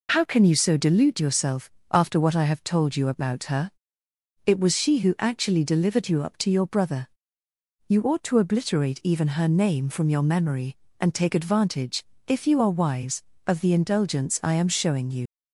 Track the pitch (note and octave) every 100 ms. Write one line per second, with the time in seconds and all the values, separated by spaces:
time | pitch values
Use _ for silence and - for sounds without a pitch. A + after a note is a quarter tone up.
0 | - D#4+ E4 B3 F#3+ D#3 - D3+ D#3 F3+
1 | C#4+ - D3 - C#3 C3 - - _ F3
2 | E3+ E3+ D#3+ E3 D3+ D3+ - E3+ D3+ C#3
3 | C3+ B2+ C3 B2 - C#3 F3+ _ _ _
4 | _ _ _ _ - G3 F#3 - - D4
5 | F#3+ - A#3 A#3+ - F3 D3 D#3+ F#3 A#3
6 | G3 D#3 D#3 _ G3 F#3+ F#3 G#3 F3 C3+
7 | C3 _ _ _ _ _ _ _ _ G#3
8 | A#3 E4 - A#3+ F3 G#3+ - D#3+ C#3 C3+
9 | F3+ E3 D3+ C#3+ E3 E3 G#3 C#3+ C#3 -
10 | D#3 D3 D3 E3+ E3 C3 C3 - - _
11 | F3+ - F3 D#3+ E3+ G#3+ G3+ C#3 B2+ -
12 | - - - C4 D4 D4 A3 F3 E3 B2+
13 | B2+ - - - - E3 F#3 F3 E3 G3+
14 | G3 C#3+ C3+ - E3 D#3+ F3 - F3+ C3+
15 | B2+ B2+ B2 _ _